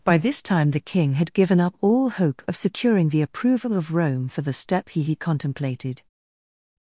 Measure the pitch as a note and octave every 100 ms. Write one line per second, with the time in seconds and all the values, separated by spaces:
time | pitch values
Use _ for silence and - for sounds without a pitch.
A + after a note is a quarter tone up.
0 | - E3+ G#3 D4 - F3+ D3 C#3+ - F#3
1 | D3 C3+ E3+ - F#3 F3+ F3 - G3+ A#3+
2 | C4 - E3 - - F3 F#3 - A#3+ G#3
3 | D#3+ D3+ D3+ - B3 B3+ B3 G3 D#3 D#3+
4 | D#3+ C3 B2+ - C#3+ C3 - F#3+ - E3
5 | D3 D#3 - D3+ C#3+ C3 C#3 B2 C3+ B2+
6 | _ _ _ _ _ _ _ _ _